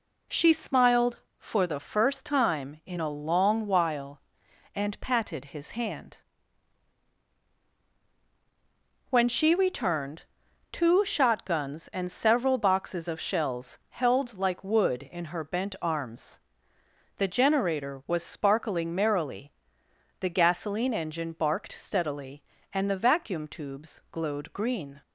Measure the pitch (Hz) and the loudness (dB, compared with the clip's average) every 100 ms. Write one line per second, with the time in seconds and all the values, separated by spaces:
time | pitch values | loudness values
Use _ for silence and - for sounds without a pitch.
0 | _ _ _ - 330 320 - 262 247 240 | _ _ _ 2 4 4 2 4 6 6
1 | 240 240 _ _ - 214 180 143 - 214 | 2 -2 _ _ -4 0 0 -2 -4 0
2 | 240 - - 285 220 151 135 156 - 175 | 0 0 -2 2 2 0 -6 -12 -8 -4
3 | 156 147 151 175 196 220 208 185 165 147 | -2 -4 0 2 4 2 2 2 2 -2
4 | 139 143 _ _ _ _ _ - 208 - | -8 -14 _ _ _ _ _ -4 -4 -4
5 | - 240 214 151 - 151 147 226 233 147 | 0 0 0 -8 -6 -10 -8 -6 -6 -6
6 | 143 - _ _ _ _ _ _ _ _ | -12 -20 _ _ _ _ _ _ _ _
7 | _ _ _ _ _ _ _ _ _ _ | _ _ _ _ _ _ _ _ _ _
8 | _ _ _ _ _ _ _ _ _ _ | _ _ _ _ _ _ _ _ _ _
9 | _ 247 240 - 311 349 370 - 214 156 | _ 2 4 2 4 4 2 0 -2 0
10 | 139 160 - _ _ _ _ - 339 359 | -4 -10 -16 _ _ _ _ 0 4 4
11 | - - 247 214 - 160 139 151 - 190 | 2 2 2 2 -2 -2 -2 -8 -8 -6
12 | 180 - 220 240 262 262 208 190 - 180 | -6 0 2 4 2 2 2 2 -2 -6
13 | 165 160 - 180 147 123 127 - _ - | -4 -6 -2 0 0 -2 -8 -16 _ 0
14 | 247 254 254 185 190 180 190 220 180 123 | 2 2 0 -2 -2 -2 0 2 4 0
15 | 143 170 160 170 151 180 196 - 175 156 | -6 -8 -6 -6 -4 -4 -4 -4 -2 -2
16 | 123 120 - - _ _ _ _ _ _ | -4 -10 -14 -16 _ _ _ _ _ _
17 | _ - 196 240 269 302 185 156 139 135 | _ -4 -2 2 4 4 2 0 -4 -8
18 | - 170 - - 202 220 233 175 165 175 | -2 -2 -2 0 2 2 0 -2 -2 0
19 | 220 196 147 101 139 _ _ _ _ _ | 2 2 -2 -8 -14 _ _ _ _ _
20 | _ _ 185 170 170 175 208 208 254 214 | _ _ -2 4 4 4 -4 -2 0 0
21 | 156 156 165 165 151 185 - - - 185 | -4 -4 -6 -2 0 0 -4 -12 -4 -2
22 | 160 143 135 143 _ _ _ 196 196 190 | -2 -4 -10 -14 _ _ _ -2 0 2
23 | 226 294 - 165 151 - 143 139 156 - | 2 2 0 -6 -6 -8 -8 -8 -12 -18
24 | _ 165 156 143 147 - 226 240 139 139 | _ -4 -4 -4 -8 -4 -2 -2 -6 -12
25 | _ | _